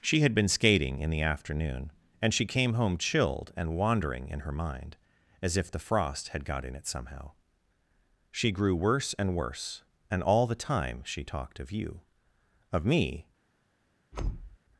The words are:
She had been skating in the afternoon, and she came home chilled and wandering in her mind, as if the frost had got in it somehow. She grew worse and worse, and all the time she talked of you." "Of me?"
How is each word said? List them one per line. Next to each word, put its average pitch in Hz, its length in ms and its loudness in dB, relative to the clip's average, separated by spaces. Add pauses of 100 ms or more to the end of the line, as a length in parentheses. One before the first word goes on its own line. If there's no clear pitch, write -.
She 156 200 4
had 139 120 6
been 104 140 4
skating 78 520 4
in 78 120 0
the 78 100 2
afternoon, 76 680 -2 (300)
and 113 120 2
she 120 140 2
came 127 260 2
home 110 240 2
chilled - 580 0
and 82 220 -2
wandering 85 520 0
in 76 120 -4
her 73 100 -6
mind, 73 460 -6 (460)
as 90 120 0
if 95 140 0
the - 100 -6
frost 82 520 -2
had 71 160 -6
got 67 200 -4
in 64 120 -8
it 73 100 -12
somehow. 67 460 -10 (960)
She 113 220 2
grew 98 220 4
worse 110 400 2
and 95 200 0
worse, - 480 -4 (260)
and 95 140 -2
all 117 240 4
the 113 80 -2
time 67 500 -4
she - 200 -8
talked - 340 -8
of 67 140 -8
you." 101 280 -6 (680)
"Of 82 140 0
me?" 90 420 0 (1500)